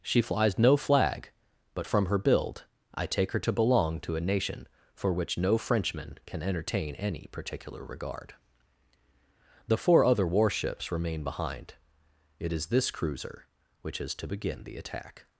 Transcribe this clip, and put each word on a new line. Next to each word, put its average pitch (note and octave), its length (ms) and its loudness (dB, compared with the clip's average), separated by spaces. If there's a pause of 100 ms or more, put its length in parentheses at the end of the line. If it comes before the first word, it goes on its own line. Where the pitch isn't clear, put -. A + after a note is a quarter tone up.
She - 200 2
flies G#2+ 360 2
no B2 200 8
flag, - 540 2 (420)
but E2+ 140 -4
from G2+ 200 2
her G2 120 0
build - 480 0 (280)
I F2+ 120 -4
take - 260 0
her G#2+ 80 0
to A#2 120 0
belong G2 500 2
to E2 140 -4
a D#2+ 60 0
nation F#2+ 460 -2 (260)
for F#2+ 180 0
which F2 260 -2
no F#2+ 200 4
Frenchman D#2+ 680 -2
can E2 160 -8
entertain E2 540 -2
any G2 340 -6
particular - 540 -10
regard. - 500 -10 (1300)
The A2 100 4
four E3 260 6
other G#2 220 4
warships F2+ 640 0
remain E2 320 -2
behind. C#2 520 -6 (680)
It E2 120 -2
is D#2+ 140 -4
this B2+ 240 0
cruiser - 560 -6 (360)
which - 180 -6
is D#2 160 -6
to E2 120 -8
begin F2 380 -6
the A1 140 -12
attack. - 480 -12 (140)